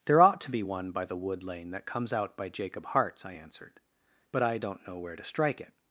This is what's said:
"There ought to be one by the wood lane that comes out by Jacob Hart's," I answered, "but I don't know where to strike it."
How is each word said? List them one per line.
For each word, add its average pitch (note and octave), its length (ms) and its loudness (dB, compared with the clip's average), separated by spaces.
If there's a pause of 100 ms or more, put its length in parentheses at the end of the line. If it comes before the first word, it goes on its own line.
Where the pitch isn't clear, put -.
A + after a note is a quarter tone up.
"There D3+ 160 8
ought G3 200 8
to C3+ 100 -8
be A#2 120 0
one F#2 300 -4
by F#2 140 -2
the F#2 120 -6
wood F#2 260 -4
lane F2 280 -8
that F#2 160 -8
comes A#2+ 260 -4
out G#2 240 -2
by F#2+ 120 -6
Jacob - 380 -8
Hart's," - 380 0
I F#2+ 80 -12
answered, D#2+ 500 -16 (500)
"but B2+ 120 2
I A#2 160 2
don't G#2 280 -6
know F2+ 120 -10
where E2+ 180 -8
to - 80 -14
strike D3+ 360 0
it." - 120 -14 (180)